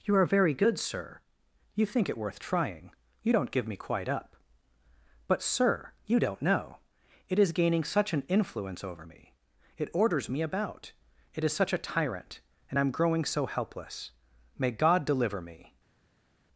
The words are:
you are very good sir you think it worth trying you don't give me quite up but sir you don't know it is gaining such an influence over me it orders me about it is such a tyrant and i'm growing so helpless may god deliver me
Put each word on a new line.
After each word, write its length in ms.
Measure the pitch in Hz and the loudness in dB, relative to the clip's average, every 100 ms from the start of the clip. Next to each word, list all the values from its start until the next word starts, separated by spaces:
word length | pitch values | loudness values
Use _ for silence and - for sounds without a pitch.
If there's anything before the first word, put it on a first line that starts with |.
you 120 | - | 2
are 100 | 202 | 4
very 300 | 175 196 180 | 4 4 4
good 240 | 131 220 180 | 4 2 2
sir 420 | - 95 82 - _ _ _ _ _ | -4 -6 -8 -16 _ _ _ _ _
you 100 | - | -2
think 240 | 214 254 190 | 0 2 0
it 80 | 117 | -2
worth 220 | 104 - | -4 -6
trying 520 | - 180 131 82 92 _ _ _ | -2 0 0 -4 -16 _ _ _
you 120 | 226 | 2
don't 200 | 240 135 | 2 2
give 160 | 131 110 | -2 -2
me 80 | |
quite 320 | 101 - 107 98 | -8 -4 -4 -2
up 300 | 139 - _ _ _ _ _ _ _ _ _ - | -4 -6 _ _ _ _ _ _ _ _ _ -2
but 140 | 185 | 0
sir 500 | - - 247 98 - _ | 0 2 2 2 -6 _
you 160 | - 233 | 0 2
don't 200 | 123 95 | 2 0
know 360 | 156 175 87 - _ _ _ _ _ | 0 0 -2 -16 _ _ _ _ _
it 100 | 185 | 2
is 140 | 190 | 4
gaining 320 | 160 170 165 | 4 2 2
such 300 | - 202 202 | 2 0 0
an 100 | 151 - | -2 2
influence 520 | 196 196 113 98 90 | 0 0 -4 -6 -6
over 240 | 98 85 | -8 -10
me 300 | 82 - - _ _ _ _ - | -14 -18 -20 _ _ _ _ -8
it 100 | 147 | -4
orders 340 | 170 220 160 - | 0 2 0 -2
me 140 | 135 | -4
about 500 | 160 190 190 - - _ _ _ _ | -2 -2 -4 -8 -18 _ _ _ _
it 120 | - | -4
is 100 | 151 | -2
such 180 | - 190 | 0 0
a 80 | 180 | 0
tyrant 600 | - 170 143 92 - - _ _ _ | -2 -2 -2 -4 -12 -20 _ _ _
and 80 | 139 | 0
i'm 140 | 139 | 0
growing 340 | 123 170 165 | 2 2 2
so 220 | 151 151 131 | 0 -2 -2
helpless 640 | - 117 92 - - - _ _ _ _ - | -4 -6 -8 -12 -14 -14 _ _ _ _ -4
may 140 | 131 | -2
god 320 | 113 156 180 | 2 2 4
deliver 360 | 139 135 117 98 | 2 0 0 -2
me 340 | 85 82 - _ _ _ _ _ _ _ _ | -8 -16 -20 _ _ _ _ _ _ _ _